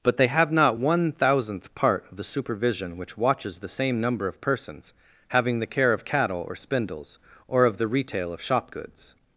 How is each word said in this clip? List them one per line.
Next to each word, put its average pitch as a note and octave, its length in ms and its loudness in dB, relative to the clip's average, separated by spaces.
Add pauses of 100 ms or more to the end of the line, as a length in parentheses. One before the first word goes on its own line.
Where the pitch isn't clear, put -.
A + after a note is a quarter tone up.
But A#2+ 140 2
they C3 100 6
have D3+ 240 2
not D3 260 4
one D#3+ 360 2
thousandth B2+ 600 0
part A2 360 2
of F#2 60 -18
the F#2+ 80 -8
supervision G#2 720 -4
which F2+ 220 -10
watches A2+ 400 0
the F#2+ 100 -10
same C3 320 -2
number A2 280 -2
of - 120 -8
persons, - 540 -6 (340)
having A#2+ 320 2
the A2 60 -2
care B2+ 260 2
of G2+ 140 -2
cattle G2 420 -2
or F2+ 80 -8
spindles, F2+ 640 -4 (300)
or B2+ 180 6
of G2+ 120 0
the A2+ 100 0
retail G#2 440 -2
of E2+ 100 -8
shop - 300 0
goods. - 460 -14 (200)